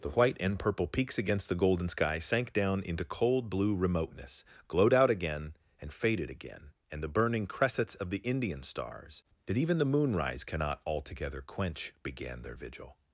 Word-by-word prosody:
The - - -5
white 120 +2 +4
and 95 +2 0
purple 95 -3 0
peaks 130 +1 0
against 100 -2 0
the 95 - -1
golden 90 -1 +3
sky 80 -2 +1
sank 115 +8 +2
down 95 -2 +1
into 85 -3 -4
cold, 125 -1 +1
blue 100 +2 +1
remoteness, 90 -3 -2 0.2
glowed - - +6
out 130 +1 +8
again 80 -5 -2 0.3
and 75 - -11
faded 110 +8 0
again, 75 - -14 0.2
and 75 0 -8
the - - -2
burning 110 +5 +1
cressets 125 0 +2
of 100 -3 -7
the 100 - -2
Indian 120 - -2
stars, 75 +4 -8 0.2
that - - -1
even 165 +5 +2
the 145 - +4
moonrise 115 - +1
cannot 75 -2 -3
altogether 70 -1 -5
quench, 85 +2 -5
began 60 -2 -9
their - - -11
vigil. - - -14
95 Hz, 180 wpm, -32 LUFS, 80-115 Hz, 0.3 s, out